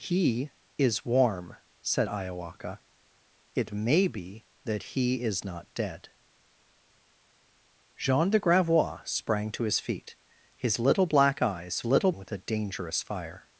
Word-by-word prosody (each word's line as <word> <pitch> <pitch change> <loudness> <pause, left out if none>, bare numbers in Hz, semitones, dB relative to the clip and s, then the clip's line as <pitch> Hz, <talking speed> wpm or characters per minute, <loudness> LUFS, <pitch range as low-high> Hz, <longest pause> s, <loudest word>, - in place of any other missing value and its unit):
"He 150 -7 +1 0.3
is 125 -6 +2
warm," 120 -8 +2 0.3
said - - +1
Iowaka. 90 -4 -7 0.7
"It 105 - -2
may 125 - +3
be 105 - -9 0.2
that 110 -5 -5
he 125 -1 +1
is 105 -5 -1
not 90 -4 -10
dead." - - -5 1.9
Jean 155 +8 +2
de 215 - +5
Gravois 170 -4 +3
sprang 110 -1 -1
to 115 - -3
his 105 - +2
feet, - - -6 0.4
his 120 -3 0
little 135 +10 +4
black 140 -5 +4
eyes 90 -6 -1
little 135 +10 +4
with 95 +3 -15
a 100 - -3
dangerous 95 -5 -3
fire. - - -9
115 Hz, 130 wpm, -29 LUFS, 100-140 Hz, 1.9 s, de